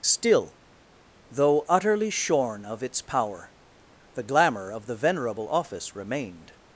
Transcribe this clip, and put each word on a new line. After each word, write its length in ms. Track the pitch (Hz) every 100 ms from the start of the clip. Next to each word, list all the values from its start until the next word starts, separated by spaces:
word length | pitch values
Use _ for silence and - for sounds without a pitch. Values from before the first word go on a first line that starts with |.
Still, 540 | - - 233 165 92 - - - _ _ - - -
though 300 | 117 143 147 -
utterly 420 | 180 208 214 214
shorn 560 | - - 151 120 104
of 160 | 104 110
its 220 | 127 -
power, 500 | - 139 107 92 - - - _ - - -
the 80 | -
glamour 480 | 110 143 165 107 95
of 160 | 113 107
the 80 |
venerable 520 | 110 147 180 120 107 110
office 480 | 165 165 90 -
remained. 600 | 101 98 139 113 85 85 - _